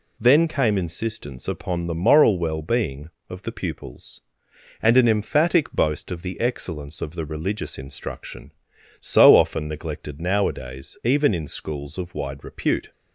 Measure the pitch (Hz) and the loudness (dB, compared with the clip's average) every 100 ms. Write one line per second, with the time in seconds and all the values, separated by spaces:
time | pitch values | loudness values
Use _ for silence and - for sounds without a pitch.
0 | _ _ 110 151 165 - 120 101 87 - | _ _ 4 6 4 2 2 2 0 -2
1 | 113 - 71 67 - 92 - 87 85 82 | -4 -4 -10 -6 -6 -4 -2 -2 0 0
2 | 101 151 131 92 82 78 78 120 85 67 | 4 6 6 4 -2 -2 -2 -2 -2 -6
3 | 76 _ _ 95 - - 87 78 69 62 | -12 _ _ -8 -8 -4 -6 -4 -10 -12
4 | - - _ _ _ _ - _ 113 120 | -14 -16 _ _ _ _ -20 _ 2 4
5 | 120 107 - 147 165 - 143 - 78 76 | 4 2 2 0 4 2 0 0 0 0
6 | - 85 90 - 120 - - 76 71 - | -6 -6 -6 -2 -2 -2 -8 -6 -8 -6
7 | 78 82 76 76 87 107 78 - 67 - | -6 -4 -6 -2 -4 -4 -6 -6 -8 -8
8 | 67 64 - - 67 _ _ _ _ _ | -8 -8 -12 -12 -16 _ _ _ _ _
9 | - 107 135 101 80 - 76 76 82 73 | 0 6 8 8 6 -2 -4 -4 -6 -6
10 | - 71 87 101 95 69 64 65 - - | -6 -6 -2 0 0 -2 -8 -10 -12 -4
11 | 117 143 143 90 78 - - 73 71 - | 0 2 2 0 -4 -6 -4 -6 -6 -6
12 | 87 - 69 69 69 - 156 85 - _ | -6 -4 -6 -6 -12 -4 -2 -2 -4 _
13 | _ | _